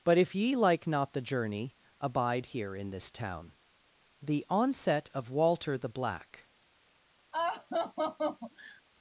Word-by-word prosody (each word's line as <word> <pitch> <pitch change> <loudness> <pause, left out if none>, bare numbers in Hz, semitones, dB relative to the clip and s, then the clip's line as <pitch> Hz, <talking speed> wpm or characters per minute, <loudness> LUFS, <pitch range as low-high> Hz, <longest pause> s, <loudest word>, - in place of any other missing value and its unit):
But 170 0 +7
if 180 +1 +6
ye 225 +8 +3
like 180 -9 +5
not 140 -3 +1
the 140 - -2
journey, 115 -1 -3 0.2
abide 125 -2 0
here 105 -7 -6
in 100 0 -7
this 95 -1 -9
town 90 -8 -8 0.7
the 145 0 -1
onset 200 - +2
of 135 -3 -6
Walter 155 0 +3
the 130 0 -5
Black." 125 +2 -6
135 Hz, 120 wpm, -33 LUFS, 115-165 Hz, 0.7 s, But